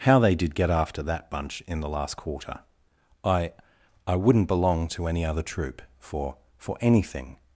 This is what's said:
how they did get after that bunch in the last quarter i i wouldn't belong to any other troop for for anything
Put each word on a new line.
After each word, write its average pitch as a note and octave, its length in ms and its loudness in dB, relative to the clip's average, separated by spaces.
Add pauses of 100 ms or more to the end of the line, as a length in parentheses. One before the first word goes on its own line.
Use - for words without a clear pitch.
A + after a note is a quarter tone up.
how C3 160 6
they A2 160 6
did E2 220 0
get F2 160 2
after D#2+ 320 0
that D#2+ 260 -6
bunch C#2+ 380 -8
in D#2+ 140 -4
the D2+ 60 -6
last D2 300 -6
quarter - 440 -10 (640)
i F2 300 0 (540)
i F#2 80 2
wouldn't G#2 320 4
belong F2 420 2
to - 160 -6
any E2+ 180 -2
other D#2+ 200 -2
troop - 380 -8 (180)
for C#2+ 380 -8 (200)
for - 240 -8
anything F2+ 560 2 (180)